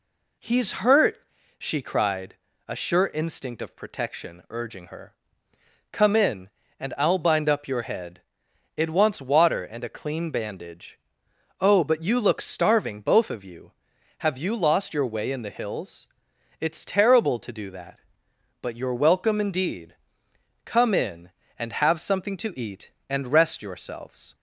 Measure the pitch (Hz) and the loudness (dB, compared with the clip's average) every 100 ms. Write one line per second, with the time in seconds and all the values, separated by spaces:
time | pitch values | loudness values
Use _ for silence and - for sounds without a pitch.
0 | _ _ _ _ - 247 214 - 208 285 | _ _ _ _ -2 0 0 0 4 6
1 | 254 - _ _ _ _ - 151 - 127 | 4 0 _ _ _ _ -4 -4 -2 0
2 | 104 95 95 - _ _ - 117 - 175 | 2 0 -8 -18 _ _ -10 -6 0 0
3 | 190 151 165 - 131 117 107 _ 107 - | 0 -2 -4 -4 -6 -8 -10 _ -12 -6
4 | 117 - 90 87 _ 117 117 98 87 95 | -6 -6 -12 -16 _ -8 -8 -10 -14 -16
5 | 95 _ _ _ _ _ _ _ _ - | -16 _ _ _ _ _ _ _ _ 2
6 | 208 214 185 98 92 _ _ _ 139 131 | 4 4 2 -2 -12 _ _ _ -8 0
7 | 151 185 160 156 151 147 - 127 117 101 | 2 2 2 2 2 0 -2 -4 -4 -6
8 | 87 87 _ _ _ _ _ - 160 165 | -8 -14 _ _ _ _ _ -4 0 4
9 | 214 - 127 147 170 107 90 117 117 - | 2 2 2 4 4 2 -6 -8 -10 -8
10 | 151 160 170 123 107 95 85 85 - - | -6 -4 -2 -4 -4 -8 -12 -14 -18 -20
11 | _ _ _ _ _ _ 196 202 143 160 | _ _ _ _ _ _ 4 4 4 0
12 | 165 240 202 - - - 175 226 131 104 | 2 2 2 2 -2 2 2 2 0 -6
13 | 120 202 226 113 95 85 90 _ _ _ | 4 4 4 -8 -10 -16 -18 _ _ _
14 | _ _ 160 131 175 226 165 170 - 151 | _ _ -2 -2 -4 2 2 2 0 -2
15 | 131 107 113 135 107 - 104 120 190 - | 0 -2 -2 -4 -6 -6 -6 -6 -8 -14
16 | - _ _ _ _ _ 160 - - 202 | -18 _ _ _ _ _ 0 0 2 4
17 | 220 254 156 120 - 107 98 90 87 - | 6 6 4 -2 -6 -8 -10 -10 -14 -18
18 | _ _ _ _ _ _ 123 117 127 123 | _ _ _ _ _ _ -8 -4 -4 2
19 | 147 180 220 208 202 185 185 98 82 _ | 4 4 2 0 -2 0 -2 -4 -12 _
20 | _ _ _ _ _ _ - 233 240 190 | _ _ _ _ _ _ 0 2 4 2
21 | 113 85 87 _ _ _ 117 - 151 165 | 0 -6 -18 _ _ _ -8 0 2 2
22 | - 190 190 190 220 131 110 95 - _ | 0 -2 -2 -6 -6 -4 -6 -6 -10 _
23 | _ 139 127 147 165 - 101 90 - 78 | _ -4 2 4 4 -2 -8 -10 -8 -10
24 | - - - _ | -10 -10 -12 _